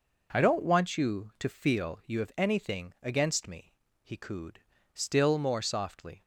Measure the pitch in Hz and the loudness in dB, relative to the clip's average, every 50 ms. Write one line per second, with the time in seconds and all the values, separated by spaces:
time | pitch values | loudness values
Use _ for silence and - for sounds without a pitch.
0 | _ _ _ _ _ _ - 117 147 226 311 - - 160 170 175 180 - - - | _ _ _ _ _ _ 0 4 4 4 4 2 2 2 4 4 2 0 -2 0
1 | 147 117 104 98 107 107 _ _ - 127 - - - 147 123 104 90 82 87 - | 0 0 0 -4 -8 -12 _ _ -6 -6 -6 0 2 2 2 2 0 -4 -6 -10
2 | _ - 113 113 110 - - - 190 202 214 202 - - 101 92 87 87 - _ | _ -4 -4 -4 -4 -4 -2 -2 0 2 0 -2 -2 -4 -6 -6 -8 -12 -16 _
3 | - 123 123 139 147 160 147 - - 98 90 - - _ _ _ _ _ _ _ | -8 -2 0 0 0 2 0 -4 -4 -6 -14 -14 -16 _ _ _ _ _ _ _
4 | _ - 117 - - - 104 90 82 80 - - _ _ _ _ _ _ _ - | _ -14 -12 -12 -8 -8 -8 -8 -8 -10 -14 -18 _ _ _ _ _ _ _ -8
5 | - - - 139 143 147 156 151 143 135 123 110 107 - - 107 101 92 - - | -6 0 2 4 4 4 2 2 0 -2 -2 -2 -2 -2 -2 -2 -4 -6 -8 -14
6 | - 85 80 - _ | -16 -16 -16 -14 _